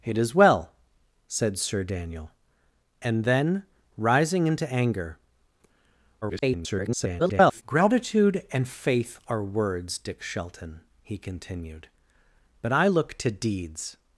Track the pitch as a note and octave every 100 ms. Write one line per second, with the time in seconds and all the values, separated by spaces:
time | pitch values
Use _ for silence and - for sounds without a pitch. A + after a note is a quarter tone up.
0 | - A2 A#2 E3 G3 G2+ - _ _ _
1 | _ _ _ - A2 F#2+ - G2+ F#2 F#2
2 | E2+ D#2+ D#2 _ _ _ _ _ _ _
3 | A#2+ A2+ A2+ C3 D3+ G3 - _ _ -
4 | A2 B2+ D#3 F3+ D#3+ D#3 D#3+ B2+ A#2+ G2
5 | E2 D#2 _ _ _ _ _ _ _ _
6 | _ _ G#2+ F#2+ C3+ F2+ D#2+ G2 G#2 A#2+
7 | G#2 F2+ F3+ G2+ F3 - - D3 G3+ B3
8 | A#3+ A3 G3+ F#3 - C3 B2+ - - B2
9 | A2+ - - A2+ G2+ G#2 G#2 F2+ F2+ -
10 | - F2 - G#2 F2 - E2+ D#2+ _ _
11 | - G2+ - F2+ - F2+ D#2+ D#2+ - _
12 | _ _ _ _ _ _ A#2 C#3 G3 F3
13 | D#3 - C3 G2+ A#2 F#2+ E2+ D#2+ - -
14 | _